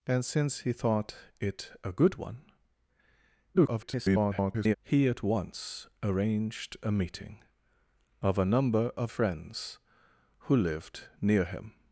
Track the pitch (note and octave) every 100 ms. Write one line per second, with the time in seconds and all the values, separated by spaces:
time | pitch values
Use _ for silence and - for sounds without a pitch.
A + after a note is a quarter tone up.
0 | - B2+ B2 D3+ D3 - B2 A#2 A#2 G#2+
1 | G#2 - - _ G2+ - - - - F2+
2 | F3 C#3 - A#2+ - _ _ _ _ _
3 | _ _ _ _ _ - D3 A2+ - B2+
4 | G2 F#2+ G#2 G2+ G2 A2 G#2+ G#2 - C#3+
5 | C3+ A#2+ G2+ A2 E2 - - - - _
6 | G#2 F#2+ G#2+ G#2+ A2 - - - A2 G#2
7 | F2 - - G#2 _ _ _ _ _ _
8 | _ _ G2 G2 F#2 A#2+ C3+ A2 A#2 -
9 | A#2 - A2 D#2+ E2 - - - _ _
10 | _ _ _ _ - C3+ E2+ D#2 - -
11 | - _ G2+ G#2 F2 - A2 _ _